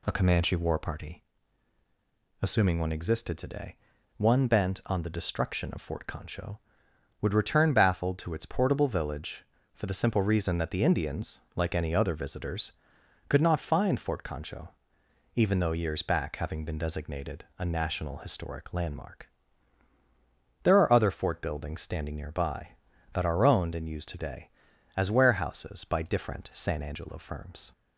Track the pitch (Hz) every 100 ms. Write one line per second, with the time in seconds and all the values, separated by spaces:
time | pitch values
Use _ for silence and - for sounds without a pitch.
0 | - - 92 87 - 87 85 80 - 76
1 | 78 80 _ _ _ _ _ _ _ _
2 | _ _ _ _ - - 98 85 82 78
3 | 87 113 - 80 - - - - _ _
4 | _ _ 107 127 127 110 92 95 - 92
5 | 82 82 - - 127 - 76 - - -
6 | - 82 82 - - 104 _ _ _ _
7 | _ _ 107 104 - 151 160 117 95 90
8 | 90 92 - 80 - - 127 143 143 98
9 | 76 73 82 - _ _ _ _ 95 95
10 | 120 104 98 107 95 85 80 90 131 143
11 | 76 78 104 - _ - 87 87 82 85
12 | 98 76 76 - 71 - - _ _ _
13 | _ _ _ 143 165 151 - 165 208 123
14 | - 80 - 73 87 - 82 _ _ _
15 | _ _ _ - 104 98 85 82 82 78
16 | - 82 69 - 82 78 78 78 82 78
17 | 76 71 69 71 - - 87 82 78 -
18 | 76 67 - - - - - 87 85 71
19 | - - - _ _ _ _ _ _ _
20 | _ _ _ _ _ _ 175 196 170 120
21 | 104 - 90 82 78 76 73 76 - 82
22 | 73 76 73 78 82 67 - _ _ _
23 | _ 90 87 85 127 110 85 82 80 78
24 | - 87 76 65 - _ _ _ _ -
25 | 95 113 131 92 80 - - - - 82
26 | 82 98 - - - - - 78 73 71
27 | - - - - 90 - - _ _